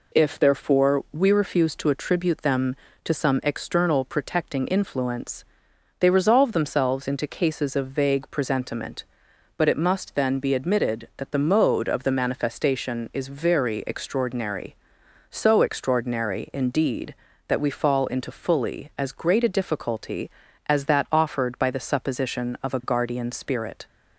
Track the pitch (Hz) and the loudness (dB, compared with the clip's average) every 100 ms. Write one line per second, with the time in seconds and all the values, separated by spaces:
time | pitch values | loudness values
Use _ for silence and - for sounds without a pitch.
0 | _ - 151 - 143 139 - 135 139 143 | _ 2 2 4 4 4 2 4 6 2
1 | - 156 196 202 196 180 160 - 151 135 | -2 0 4 4 2 2 2 2 0 0
2 | - 180 180 156 143 131 131 131 - _ | 0 0 0 0 0 2 0 -4 -14 _
3 | - 160 147 135 147 - - 175 175 143 | -4 0 2 2 0 -4 -2 0 2 0
4 | 131 - - 175 - 135 131 190 196 131 | 0 -4 -2 -4 -2 -4 0 -2 -2 -2
5 | 123 120 - - - _ _ _ _ _ | -2 -4 -8 -14 -18 _ _ _ _ _
6 | 180 185 185 240 269 175 147 143 131 135 | 4 4 6 4 4 2 0 0 2 0
7 | 139 143 147 - 165 - 143 143 131 135 | -2 -4 -6 -2 -2 0 -2 -2 -2 -2
8 | 143 139 - - 135 131 127 120 - - | 0 0 -2 -4 0 -2 -2 -6 -8 -12
9 | - _ _ _ _ _ 156 - 175 190 | -16 _ _ _ _ _ 2 2 0 0
10 | - - 135 135 135 131 147 202 131 113 | -2 -2 0 0 0 0 0 0 0 -2
11 | - - 135 139 147 208 165 110 113 127 | -8 -12 -4 -2 2 4 4 2 0 -2
12 | 135 131 123 127 113 - 143 131 - 117 | 0 0 -2 -2 -4 0 -2 0 -4 -6
13 | 113 135 131 139 165 165 123 107 - - | -6 -8 -8 -4 0 2 0 -2 -6 -8
14 | - 135 127 120 107 98 - _ _ _ | -6 -4 -2 -4 -4 -6 -10 _ _ _
15 | _ _ _ - 220 220 143 - - 127 | _ _ _ -2 2 4 2 0 0 0
16 | 123 117 113 98 - 139 127 156 156 98 | 0 -2 -2 -4 -6 -2 0 2 0 -2
17 | - - _ _ - - 147 - 147 139 | -8 -14 _ _ -2 0 0 0 2 2
18 | 135 127 127 - - 160 107 62 143 - | 0 -2 -6 -8 0 0 0 -4 -10 -6
19 | 135 - 165 214 226 190 - 156 - 113 | -6 -2 0 2 2 0 -2 -4 -2 -6
20 | - 92 - - _ _ - 147 139 143 | -6 -8 -8 -12 _ _ -2 0 2 0
21 | 139 156 156 - 127 123 131 131 - 135 | 2 2 2 0 -4 -2 -2 -2 -4 -4
22 | - 127 131 - 120 123 131 131 - 120 | -2 -4 -4 -4 -6 -4 -4 -4 -2 -2
23 | 120 123 120 - - 123 110 - - _ | -2 -4 -6 -8 -4 -4 -4 -10 -20 _
24 | _ | _